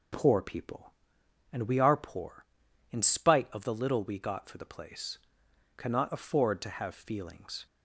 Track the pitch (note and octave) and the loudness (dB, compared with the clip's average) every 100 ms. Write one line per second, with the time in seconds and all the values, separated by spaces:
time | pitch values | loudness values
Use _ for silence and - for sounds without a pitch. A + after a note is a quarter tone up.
0 | _ - D3+ G2+ - E2+ - - - _ | _ 2 4 4 0 -10 -10 -16 -18 _
1 | _ _ _ _ _ C3+ A2 B2+ C3 D3 | _ _ _ _ _ -6 0 4 6 4
2 | - F#2 E2 - _ _ _ _ _ A#2 | -2 -10 -10 -16 _ _ _ _ _ -2
3 | - - - D3+ - G#2+ B2 A2 C3 B2 | 0 4 6 4 2 -6 -6 -4 0 0
4 | G2 G2 G#2+ F#2+ - - - - D#2 - | -2 -6 -6 -8 -10 -16 -14 -14 -16 -12
5 | - - _ _ _ _ _ - B2 A#2+ | -12 -12 _ _ _ _ _ -10 -2 -2
6 | A#2 D3 - D#3 A#2 G2 A2+ - G2 - | -2 -6 -2 2 2 0 -6 -8 -8 -8
7 | - G#2 E2+ E2 - - - _ | -10 -10 -8 -14 -14 -14 -16 _